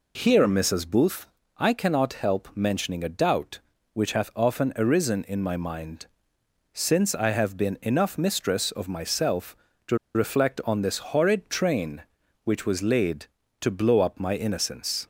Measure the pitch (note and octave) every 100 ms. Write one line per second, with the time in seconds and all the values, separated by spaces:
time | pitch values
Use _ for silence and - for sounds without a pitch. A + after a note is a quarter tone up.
0 | _ - A3+ A#3+ A#2 G2 F#2 F2+ E2+ G#2+
1 | F3+ - - _ _ - F#3+ A#3+ F#3 D3
2 | C3 - G#2+ G2 - G2+ G#2 G2 - F2
3 | E2 E2+ F3 G#2+ - - _ _ _ A2
4 | G#2 A2+ - - A#2+ - C3+ - A2+ E3
5 | C#3+ G2+ - G2 F#2 F2 E2+ E2 D#2+ D#2+
6 | - _ _ _ _ _ _ - - E3
7 | G3 - A2 G#2+ G#2 F#2+ G2+ F#2+ A2 C#3
8 | G3 - F#3 - - F#2 - - F#2 E2+
9 | E2 - D3+ F2+ - - _ _ - A#2+
10 | _ A2+ G#2+ C#3 C3+ - - G#2 G2 -
11 | - D3 F3 G#3 - - F#3 C3 D#2+ D2
12 | - _ _ _ - G#2+ - F#2 G2+ B2
13 | F2+ D#2 - _ _ _ A#2+ F#2+ A2 A#2
14 | F2+ - F#2 G2+ A2 F#2+ - B1 - -